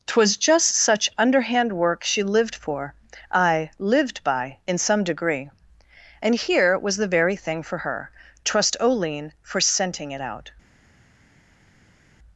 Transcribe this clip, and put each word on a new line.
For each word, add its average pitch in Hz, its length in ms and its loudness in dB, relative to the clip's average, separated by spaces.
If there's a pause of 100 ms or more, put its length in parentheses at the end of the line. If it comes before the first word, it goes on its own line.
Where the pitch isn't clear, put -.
'Twas 214 280 2
just 320 400 2
such - 400 2
underhand 240 560 2
work 170 320 0
she - 200 -2
lived 220 320 0
for; 143 400 -8 (360)
ay, 165 460 2
lived 240 460 0
by, 131 420 -2
in 185 100 -2
some 208 280 0
degree. 156 440 -2 (760)
And 226 140 2
here 196 420 2
was 196 180 -2
the 208 140 -2
very 175 240 2
thing 160 300 -6
for 175 140 -8
her - 360 -8 (320)
trust - 340 0
Oline 160 540 -2 (100)
for - 200 -4
scenting 170 500 -2
it 135 80 -10
out! 117 320 -10 (1800)